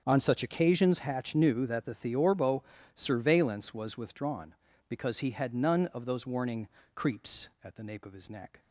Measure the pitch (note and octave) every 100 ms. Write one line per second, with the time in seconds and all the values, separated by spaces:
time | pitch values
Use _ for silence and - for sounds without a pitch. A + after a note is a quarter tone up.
0 | - C3+ - B2 - - E3 F3+ F#3 F3
1 | D3 C3 - D#3 D#3 A#2 B2+ A#2 A#2 A2+
2 | A#2+ B2 E3+ G3 C3 C3+ - - - -
3 | - A#2+ A#2+ E3+ C#3 G#2 - A2+ A2 -
4 | A2 - D3 A#2 D#2+ E2+ _ _ _ A#2+
5 | C3 A2+ C3 A#2 B2+ A#2+ D3 E3+ F3 B2
6 | A#2+ B2+ C3 B2 B2 A2+ G#2+ _ _ -
7 | D3+ G#2+ - - - _ F#2+ - G#2+ G#2
8 | G2+ G2 F2+ G#2 F#2+ - _